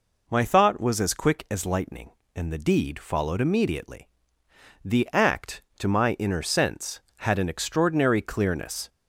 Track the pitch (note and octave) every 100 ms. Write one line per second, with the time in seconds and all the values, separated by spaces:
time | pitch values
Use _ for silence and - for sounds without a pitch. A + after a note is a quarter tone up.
0 | _ _ _ A#2 A#2 F#3 G#3 - A#2+ G#2+
1 | G2 - D3+ D3+ - G2 F#2 F#2 - B1
2 | A1+ _ _ - E2+ D#2 D#2+ F#2+ C#2+ D2
3 | - D#2 D2+ F#2 C#3 G#3+ G#3 D2 - -
4 | - _ _ _ _ _ - _ G2 A#2+
5 | - F#3+ G#3+ C#2+ - - _ _ G2+ G2+
6 | A#2 G2 G#2 F2 - - G#2 - - -
7 | _ _ - G2 F2+ - - D#3 E3+ D#3+
8 | C3+ A2 - - G2 D#2+ - - - _